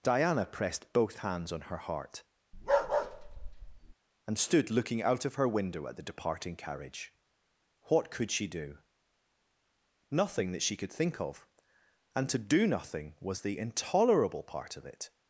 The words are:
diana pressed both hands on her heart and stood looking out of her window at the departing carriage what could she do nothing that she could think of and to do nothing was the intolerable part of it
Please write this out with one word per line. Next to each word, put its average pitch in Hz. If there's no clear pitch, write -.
diana 131
pressed -
both 113
hands 87
on 80
her 90
heart -
and 107
stood -
looking 113
out 123
of 135
her 135
window 90
at 62
the -
departing 82
carriage 71
what -
could 117
she -
do 73
nothing 139
that 90
she -
could -
think -
of 71
and 131
to 131
do 151
nothing 80
was 95
the 101
intolerable 117
part -
of 71
it -